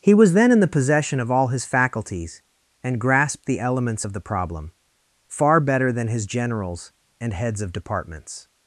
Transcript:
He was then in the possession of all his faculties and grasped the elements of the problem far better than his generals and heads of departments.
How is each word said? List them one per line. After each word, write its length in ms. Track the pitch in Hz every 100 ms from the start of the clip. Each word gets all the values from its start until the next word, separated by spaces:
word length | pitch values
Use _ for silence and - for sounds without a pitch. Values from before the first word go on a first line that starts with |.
He 140 | -
was 180 | 208 214
then 180 | 180 240
in 80 | 233
the 80 | 180
possession 520 | 151 127 151 147 139
of 100 | 120
all 180 | 127 131
his 160 | 131
faculties 800 | - 131 127 113 - 92 85 - _ _ _ _
and 160 | 127 120
grasped 460 | 123 131 143 -
the 140 | - 113
elements 460 | 123 127 120 110
of 100 | 104
the 80 | 98
problem 500 | - 101 85 82 78 _ _ _ _ _ _
far 320 | - 147 160
better 320 | 139 131 131
than 160 | 120 113
his 180 | 117
generals 680 | 104 120 120 113 92 87 - _ _ _
and 140 | 117
heads 280 | 87 120 104
of 120 | 101
departments. 760 | - - 101 80 78 - - _ _